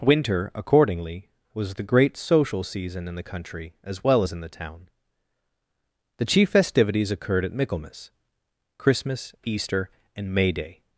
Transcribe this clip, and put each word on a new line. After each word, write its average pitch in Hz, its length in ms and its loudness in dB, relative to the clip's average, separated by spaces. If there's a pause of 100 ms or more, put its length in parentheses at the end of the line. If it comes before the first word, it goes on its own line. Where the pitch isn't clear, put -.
Winter, 113 540 2
accordingly, 90 720 0 (240)
was 98 220 -6
the - 80 -8
great 127 340 4
social 139 460 0
season 92 440 -8
in 87 60 -8
the 87 160 -10
country 82 540 -10
as 95 200 -10
well 131 220 4
as 98 100 0
in 85 120 -10
the 82 80 -12
town. 85 400 -14 (1300)
The 113 80 -2
chief 196 240 4
festivities 107 600 2
occurred 95 360 -2
at 85 80 -8
Michaelmas, 90 560 -6 (640)
Christmas, - 580 -2 (120)
Easter, 98 460 -4 (240)
and 98 180 -6
May 95 180 4
Day. 80 320 -10 (140)